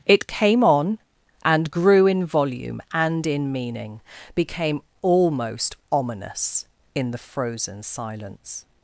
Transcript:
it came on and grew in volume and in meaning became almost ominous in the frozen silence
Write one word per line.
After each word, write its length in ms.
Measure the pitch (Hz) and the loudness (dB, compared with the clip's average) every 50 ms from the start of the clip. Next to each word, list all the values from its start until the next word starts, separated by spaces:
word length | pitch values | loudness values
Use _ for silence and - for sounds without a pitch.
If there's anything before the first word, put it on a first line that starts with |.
| _ | _
it 220 | - 202 196 - | 6 4 4 4
came 360 | - - - 214 208 220 247 240 | -6 -4 0 2 4 4 4 4
on 340 | 180 151 143 147 185 220 - _ _ _ _ _ _ _ _ - | 4 4 4 2 0 -4 -4 _ _ _ _ _ _ _ _ 0
and 280 | 160 160 160 165 151 | 0 2 2 0 -2
grew 340 | - 170 170 196 202 190 190 | -2 2 4 6 6 8 6
in 180 | 190 190 185 180 | 4 4 2 -2
volume 560 | 156 - 151 143 139 123 123 123 120 117 113 - _ - | 0 0 0 0 0 -4 -8 -8 -10 -10 -10 -12 _ -2
and 320 | 165 160 160 165 165 160 | -2 0 0 0 -2 -2
in 260 | 160 143 143 143 139 | -2 -2 0 -2 -2
meaning 480 | 135 131 123 120 117 113 110 107 107 113 _ - - - - - - | -2 -4 -4 -6 -8 -8 -10 -12 -14 -16 _ -20 -20 -20 -20 -6 -2
became 460 | - 165 - - 175 170 156 147 147 _ _ _ _ | -2 -2 -2 -2 -4 -2 -2 -2 -2 _ _ _ _
almost 760 | - 185 180 185 180 165 151 127 117 113 110 107 - - - _ _ _ | 2 4 4 6 4 4 2 0 -4 -4 -6 -6 -8 -8 -8 _ _ _
ominous 720 | 151 143 127 120 113 98 90 - - - - - - - - _ _ _ _ _ _ | -2 0 0 -2 -6 -8 -10 -12 -8 -8 -8 -6 -6 -8 -10 _ _ _ _ _ _
in 180 | 147 127 123 | -4 -4 -4
the 60 | 120 | -6
frozen 640 | 120 - - - 143 127 120 117 113 - - 95 104 | -8 -12 -10 -6 -4 -4 -4 -4 -6 -8 -10 -10 -12
silence 840 | 107 - - - 117 110 110 110 107 98 101 - _ - - - _ _ _ _ | -12 -12 -10 -10 -8 -8 -8 -10 -12 -12 -14 -16 _ -16 -16 -16 _ _ _ _